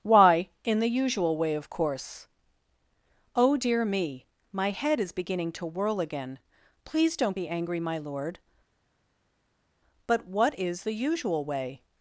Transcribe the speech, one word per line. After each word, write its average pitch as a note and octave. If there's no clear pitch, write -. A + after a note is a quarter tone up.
why F#3+
in A3
the A3+
usual A#3
way, D#3+
of D3+
course!" -
"Oh, C4
dear A#3
me! F3+
my G3
head C#4+
is F#3+
beginning F3+
to -
whirl G3
again! C3+
Please D#4+
don't G3+
be F3
angry, E3+
my E3
lord, D3
but A3+
what A3
is F3
the A3
usual A3
way?" C3+